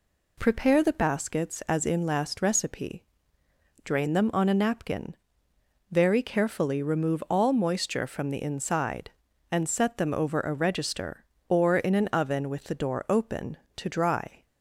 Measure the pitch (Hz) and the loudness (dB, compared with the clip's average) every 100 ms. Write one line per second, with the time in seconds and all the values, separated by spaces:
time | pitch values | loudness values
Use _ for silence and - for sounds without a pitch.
0 | _ _ _ _ 233 226 262 285 311 - | _ _ _ _ 0 2 4 4 4 2
1 | 156 143 - 156 165 - - 160 151 170 | 0 0 -4 -4 -4 -6 -2 0 2 0
2 | 165 147 151 - 190 220 - - - - | 0 -2 -2 -2 0 0 -4 -8 -10 -12
3 | _ _ _ _ _ _ _ _ - 143 | _ _ _ _ _ _ _ _ -2 0
4 | 147 170 220 190 190 196 214 233 - 95 | 2 2 2 2 2 4 2 -2 -6 -6
5 | - - _ _ _ _ _ _ _ 170 | -6 -14 _ _ _ _ _ _ _ 2
6 | 180 220 247 214 214 - 151 139 143 156 | 4 4 2 0 0 0 0 0 0 0
7 | 160 160 - 185 240 262 170 180 - 131 | 2 0 0 2 2 2 2 0 -2 -4
8 | - - 143 139 147 143 - 165 123 62 | -4 -4 -4 -4 -4 -4 -2 -2 -2 -6
9 | - _ _ _ _ 175 160 - 180 - | -12 _ _ _ _ -2 -2 0 0 0
10 | 160 - 156 156 - 143 165 185 147 - | -2 0 0 0 -2 0 0 0 -6 -6
11 | 90 - _ _ _ 175 175 180 185 196 | -8 -12 _ _ _ 4 4 4 2 2
12 | 208 165 139 139 139 143 - 147 139 127 | 2 0 0 -2 -2 -6 -6 -4 -2 -2
13 | - 220 - - - 156 _ - 180 165 | 0 0 0 -8 -8 -12 _ -10 -6 0
14 | 170 147 - - _ _ | 0 0 -4 -18 _ _